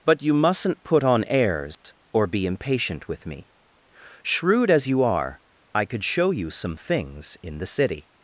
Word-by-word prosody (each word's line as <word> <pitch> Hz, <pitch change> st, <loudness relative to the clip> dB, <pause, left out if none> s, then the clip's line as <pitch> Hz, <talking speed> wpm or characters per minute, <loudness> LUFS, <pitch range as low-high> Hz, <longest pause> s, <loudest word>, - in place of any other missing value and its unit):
But 160 Hz, -2 st, +3 dB
you 150 Hz, 0 st, +2 dB
mustn't 170 Hz, +4 st, +2 dB
put 155 Hz, -3 st, +2 dB
on 125 Hz, -4 st, +3 dB
airs, 90 Hz, -, -1 dB, 0.2 s
or 110 Hz, -2 st, +2 dB
be 100 Hz, -3 st, -3 dB
impatient 95 Hz, -, -3 dB
with -, -, -10 dB
me. -, -, -14 dB, 0.7 s
Shrewd 200 Hz, +5 st, +3 dB
as 150 Hz, -5 st, +5 dB
you 130 Hz, 0 st, +2 dB
are, 120 Hz, -3 st, -2 dB, 0.3 s
I 105 Hz, -1 st, +2 dB
could 115 Hz, -1 st, -8 dB
show 180 Hz, -, +2 dB
you 85 Hz, -, -5 dB
some 85 Hz, +1 st, 0 dB
things 75 Hz, -2 st, -3 dB
in 75 Hz, -2 st, -12 dB
the -, -, -4 dB
city." -, -, +1 dB
125 Hz, 175 wpm, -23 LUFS, 95-155 Hz, 0.7 s, as